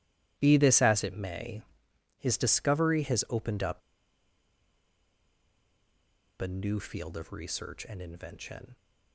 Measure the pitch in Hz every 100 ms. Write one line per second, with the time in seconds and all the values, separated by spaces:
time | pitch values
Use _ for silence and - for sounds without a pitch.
0 | _ _ _ _ 143 147 139 - 120 104
1 | 98 107 92 87 82 104 - _ _ _
2 | _ _ 131 - 120 - - 147 160 156
3 | 143 113 - 117 - 104 92 - _ _
4 | _ _ _ _ _ _ _ _ _ _
5 | _ _ _ _ _ _ _ _ _ _
6 | _ _ _ _ 92 92 101 104 - -
7 | 82 85 80 90 82 - - - - 98
8 | 87 85 82 - - - - 123 _ _
9 | _